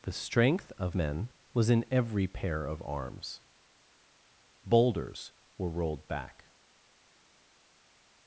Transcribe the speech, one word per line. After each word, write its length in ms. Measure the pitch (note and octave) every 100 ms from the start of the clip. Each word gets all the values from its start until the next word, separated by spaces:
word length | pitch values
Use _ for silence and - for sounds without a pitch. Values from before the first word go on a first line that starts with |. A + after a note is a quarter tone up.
The 80 | -
strength 600 | - - A#2+ B2 F3+ - -
of 160 | F#2
men 340 | F2 D2+ D2 A#2 _ _
was 160 | A#2+ A2
in 160 | A#2 -
every 360 | C3 A#2 G#2 F#2+
pair 380 | - F#2+ D#2 D2
of 160 | D#2
arms. 600 | - C#2+ C2 G1+ - - _ _ _ _ _ _ _ _ _ _ _ _ F#2+
Boulders 680 | A#2 B2 F2 A#1+ - - _ _ -
were 120 | F2+
rolled 380 | E2 E2 D2 -
back. 380 | C#2+ B1+ - _ _ _ _ _ _ _ _ _ _ _ _ _ _ _ _ _ _